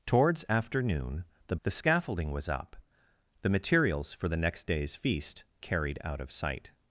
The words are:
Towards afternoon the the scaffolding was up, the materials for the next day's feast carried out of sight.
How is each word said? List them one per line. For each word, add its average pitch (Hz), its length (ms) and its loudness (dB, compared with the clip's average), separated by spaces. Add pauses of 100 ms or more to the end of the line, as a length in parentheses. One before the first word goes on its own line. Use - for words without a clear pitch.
Towards 156 440 4
afternoon 90 760 0 (220)
the - 160 0
the 101 80 0
scaffolding 104 600 2
was 71 160 -4
up, 67 280 -4 (640)
the 98 80 0
materials 98 640 2
for - 160 -2
the 80 80 0
next 82 300 0
day's 76 280 -2
feast - 500 -4 (160)
carried 76 420 -2
out 71 180 -6
of 69 100 -8
sight. - 400 -4 (200)